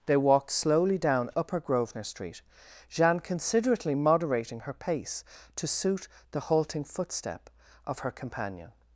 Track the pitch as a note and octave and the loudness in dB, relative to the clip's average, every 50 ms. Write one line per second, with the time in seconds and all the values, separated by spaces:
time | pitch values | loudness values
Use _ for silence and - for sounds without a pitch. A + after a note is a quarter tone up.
0 | _ - D3 C#3 C3+ C#3 C3+ C#3 - - - - - D#3 D3+ D#3+ F3+ F#3+ G3 F3+ | _ 2 2 4 6 6 4 4 4 0 -4 0 2 4 4 4 4 2 0 2
1 | E3+ D3+ C3+ B2+ A#2+ - - E3 D#3+ - - E3+ - - C3+ B2 A#2+ A2+ - A#2 | 2 2 2 2 0 0 -2 -4 -4 -2 -4 -6 0 0 2 2 2 0 -4 -10
2 | G#2 - - - G2+ E2+ - - _ _ _ - - - - - - _ - D#3+ | -10 -10 -10 -8 -10 -10 -10 -12 _ _ _ -20 -20 -20 -20 -20 -20 _ 0 4
3 | D#3+ E3 E3+ F3 - - F#3 E3+ - - - A3+ A3 B3+ A#3+ - - D#3 C#3 C#3+ | 4 4 4 2 -2 -4 -4 -4 -2 2 2 2 4 4 0 2 0 -2 0 2
4 | D3 D3+ D#3+ E3 E3+ D3 C3 A#2 A2+ - A#2+ A#2 - C#3+ - - - F#3 E3 C3+ | 4 4 4 4 4 0 0 0 -2 -4 -10 -10 -10 -10 -12 -8 -4 -4 -4 -4
5 | F#2 - - - - - - - - - _ - - D3+ - - - F#3+ G3 F#3+ | -4 -8 -10 -10 -12 -16 -20 -20 -20 -14 _ -6 -4 -2 -2 0 0 0 0 0
6 | - - - - _ _ - D3+ - - D#3+ D#3 D#3 - - D#3 C#3+ - - - | -4 -14 -20 -20 _ _ -8 -8 0 2 2 2 2 0 -4 -6 -6 -6 -6 -6
7 | F3+ - - - - G#2 E2 - _ - _ _ _ - - - _ - C#3 - | -6 -4 -6 -8 -6 -8 -8 -8 _ -20 _ _ _ -20 -20 -12 _ -8 -8 -4
8 | - B2+ - - - B2 - B2+ G#2+ G2+ F#2+ F2 E2+ A2 _ _ _ _ _ | -6 -6 -6 -6 -10 -10 -6 -6 -6 -6 -6 -10 -14 -16 _ _ _ _ _